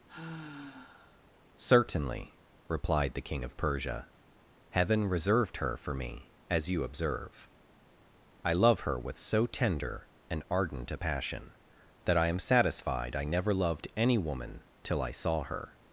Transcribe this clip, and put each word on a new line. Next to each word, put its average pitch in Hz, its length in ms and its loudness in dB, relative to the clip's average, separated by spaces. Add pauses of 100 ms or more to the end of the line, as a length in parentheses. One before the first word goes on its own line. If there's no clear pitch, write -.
(1600)
"Certainly," 73 800 2 (300)
replied 76 460 2
the - 80 -4
king 67 240 -4
of 64 100 -10
Persia, 67 560 -4 (600)
"heaven 101 360 2
reserved 95 500 0
her 60 200 -2
for - 180 -6
me, 60 380 -8 (160)
as 82 200 0
you 85 140 0
observe. - 680 -4 (920)
I 87 100 2
love 107 280 6
her 65 180 -2
with 62 180 -6
so 113 300 2
tender 69 600 -2 (200)
and 80 220 -4
ardent 82 400 -2
a 76 60 -4
passion, 69 580 -6 (500)
that 87 120 4
I 82 100 4
am 85 120 0
satisfied 69 760 2
I 71 100 -2
never 90 280 0
loved 87 420 0
any 120 220 2
woman 69 480 -4 (180)
till 78 180 0
I 64 120 -4
saw 80 300 0
her. - 340 -8 (160)